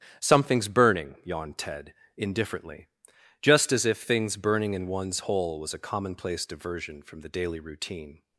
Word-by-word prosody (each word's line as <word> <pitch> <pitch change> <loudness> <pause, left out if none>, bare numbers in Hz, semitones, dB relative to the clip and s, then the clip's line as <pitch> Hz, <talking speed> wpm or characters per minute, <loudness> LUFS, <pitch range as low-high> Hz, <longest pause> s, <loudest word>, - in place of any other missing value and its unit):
"Something's 135 -7 +5
burning," 100 - +4
yawned 80 -2 -8
Ted, 75 0 -8 0.2
indifferently, 105 +1 -5 0.5
just 150 0 +7
as 125 -3 +3
if 110 -2 +2
things 110 -4 0
burning 105 0 0
in 90 -1 -5
one's 95 0 -3
hole 85 -5 -2
was 75 0 -6
a - - -13
commonplace 95 -3 -5
diversion 85 -4 -9
from 80 - -17
the - - -14
daily 85 -3 -5
routine. 80 0 -10
95 Hz, 150 wpm, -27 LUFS, 80-110 Hz, 0.5 s, just